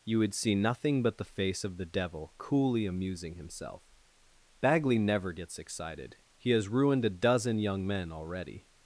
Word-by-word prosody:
"You 115 0 0
would 105 -2 +2
see 105 0 +2
nothing 120 +6 +2
but 115 - +1
the - - -4
face 95 -2 -3
of 95 -4 -6
the 95 - -6
devil 85 -3 -5
coolly 130 -6 +1
amusing 90 -3 -5
himself. 90 - -12 0.8
Bagley 145 -7 +4
never 105 -3 +1
gets 80 - -10
excited. - - -10 0.2
He 125 - 0
has 110 -4 +3
ruined 135 +1 +4
a - - +4
dozen 115 +4 +2
young 95 -2 -1
men 95 -4 -3
already." 80 +2 -10
105 Hz, 170 wpm, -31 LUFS, 90-120 Hz, 0.8 s, Bagley